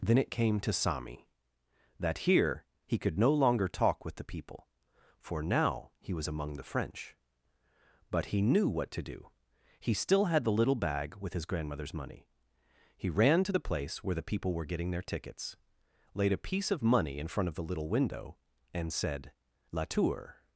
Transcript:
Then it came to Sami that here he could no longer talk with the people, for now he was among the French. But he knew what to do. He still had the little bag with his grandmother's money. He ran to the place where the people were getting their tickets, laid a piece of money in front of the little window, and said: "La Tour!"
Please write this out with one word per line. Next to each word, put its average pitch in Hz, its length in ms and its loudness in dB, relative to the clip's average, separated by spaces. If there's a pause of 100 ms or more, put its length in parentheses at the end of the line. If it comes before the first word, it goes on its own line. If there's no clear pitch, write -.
Then 117 160 4
it 127 140 2
came 110 280 2
to 104 140 -2
Sami 64 540 -4 (720)
that 82 200 0
here 87 460 2 (220)
he 113 100 0
could 90 220 0
no 123 140 6
longer 123 340 4
talk - 380 0
with 82 100 -6
the - 80 -12
people, - 460 -10 (500)
for 80 240 -4
now 92 560 0
he - 140 -6
was 78 160 -2
among 76 240 -4
the 69 100 -8
French. - 540 -6 (920)
But 82 180 0
he 101 140 2
knew 151 280 4
what 80 240 -2
to 80 100 -6
do. 67 280 -12 (500)
He 120 120 0
still 196 340 2
had 160 180 2
the 110 80 2
little 120 240 4
bag 76 400 -2
with 98 160 -6
his 82 120 -2
grandmother's 73 480 -4
money. 69 360 -8 (680)
He - 120 -4
ran 127 340 4
to 185 100 -2
the 180 80 0
place - 460 -4
where 92 100 0
the 80 80 -2
people 95 300 -2
were 82 140 -2
getting 85 240 -2
their 90 120 -2
tickets, - 540 -8 (560)
laid 101 200 2
a 92 100 -2
piece 190 280 -2
of 156 120 0
money 90 360 4
in 78 80 -4
front 92 220 0
of 78 60 -4
the 85 80 -6
little 80 260 -4
window, 104 480 -2 (380)
and 82 180 -2
said: 71 400 -4 (380)
"La 80 140 -2
Tour!" - 580 -2 (120)